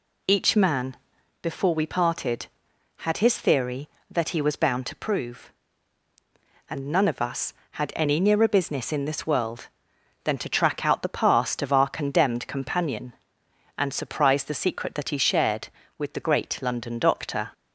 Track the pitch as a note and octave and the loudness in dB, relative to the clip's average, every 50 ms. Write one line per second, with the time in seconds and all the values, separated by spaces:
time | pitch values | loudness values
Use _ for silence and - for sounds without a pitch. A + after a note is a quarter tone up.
0 | _ _ _ _ _ - G3+ G3 G#3 - - G#3+ G3 F3 D3 C3 B2 C3 C3 - | _ _ _ _ _ 0 0 2 2 2 2 4 4 4 2 0 -2 -4 -8 -12
1 | _ _ _ _ _ _ _ _ - E3+ - - - F3+ E3 D#3 D#3 D#3 - F#3 | _ _ _ _ _ _ _ _ -6 -6 -2 2 2 2 2 2 -2 -2 0 0
2 | F3 E3+ D#3+ - - B2+ A#2+ A#2+ - - _ _ _ _ _ _ _ _ _ _ | 2 2 0 0 -2 -4 -4 -4 -6 -16 _ _ _ _ _ _ _ _ _ _
3 | - E3 D#3+ - G3+ A#3+ - - - F#3+ D#3 C3+ B2 B2 B2 C3 D3 _ _ _ | -4 -4 -2 2 2 2 2 2 2 2 2 2 2 -2 -4 -6 -8 _ _ _
4 | _ _ - F3 D#3+ - - D#3+ C#3+ C#3+ C#3 _ E3 C3+ B2 B2+ B2+ - - _ | _ _ -2 -2 -2 0 -2 0 0 0 2 _ 0 0 2 0 -4 -6 -10 _
5 | - - G#3 F3 B2 A#2+ A#2+ - - - _ _ _ _ _ _ _ _ _ _ | -4 -2 -2 -2 -2 -6 -10 -14 -20 -20 _ _ _ _ _ _ _ _ _ _
6 | _ _ _ _ _ _ _ _ _ _ _ _ _ _ D3 C#3 C3+ C#3 D#3 F#3 | _ _ _ _ _ _ _ _ _ _ _ _ _ _ -8 -6 -4 -2 0 2
7 | G#3 F3+ C3+ - C3 A#2+ A#2+ - - - _ _ _ _ - - D3 C#3+ - - | 2 2 0 0 -4 -4 -4 -8 -8 -8 _ _ _ _ -4 -4 -4 -4 -2 -2
8 | D#3+ D3 D3 D#3+ F#3 G#3 G#3 G#3 A3+ G#3+ - G3 F3 - D3+ C3 - - D#3 C#3+ | 0 2 2 2 4 4 4 4 4 4 4 2 2 2 -6 -6 -4 -4 -4 -2
9 | C#3 D3+ D#3 - - D#3+ D3+ B2+ A#2 A2+ A#2+ A#2+ - - _ _ _ _ _ _ | -2 -2 -4 -4 -2 0 0 0 0 -2 -6 -10 -14 -20 _ _ _ _ _ _
10 | _ _ _ _ _ D#3 D3+ C3 - C#3+ - - F3 D3+ - - - D#3 - - | _ _ _ _ _ -2 -2 -2 -4 -4 0 2 2 0 0 0 0 0 0 0
11 | - F3+ - - - G3 C#3 A#2+ B2+ - - - D3 B2 C#3+ C3+ C3+ C#3 - - | 0 -6 -4 2 4 4 4 4 2 0 -4 -4 0 2 4 4 4 2 0 -4
12 | D3 C#3+ C3+ F3 D3+ B2+ A#2 A#2+ - - - C#3 C3 - - F3+ F3 D#3 A#2 G#2 | -4 0 2 2 2 2 0 -4 -6 -4 -6 -6 -6 -2 -2 -2 -2 -2 -4 -6
13 | A#2+ B2 - _ _ _ _ _ _ _ _ _ _ _ _ - C#3+ C#3 - - | -8 -12 -16 _ _ _ _ _ _ _ _ _ _ _ _ -4 -4 -4 -4 -6
14 | C#3+ _ - - D3+ C3+ C#3 C#3+ - - D3 - - F#3 F3 - - - - - | -8 _ 0 4 4 4 4 2 0 -4 -6 -2 -2 -2 -2 -2 -8 -6 -6 -6
15 | - - D3+ C3+ - - - E3+ C#3 A2+ G#2+ A2 - - _ - _ _ _ _ | -4 -4 -4 -2 -2 0 2 2 2 2 0 -2 -6 -14 _ -20 _ _ _ _
16 | D3+ - _ C3+ - E3 D3 A#2+ - _ - - C3 B2 B2 A#2+ A2 A#2 A#2 A#2 | -8 -6 _ -4 0 2 2 2 0 _ -8 -4 -4 -4 -4 -4 -6 -6 -4 2
17 | - A#2+ - - - - - A2+ G#2+ - _ _ _ _ | 2 2 2 2 -6 -6 -4 -4 -4 -6 _ _ _ _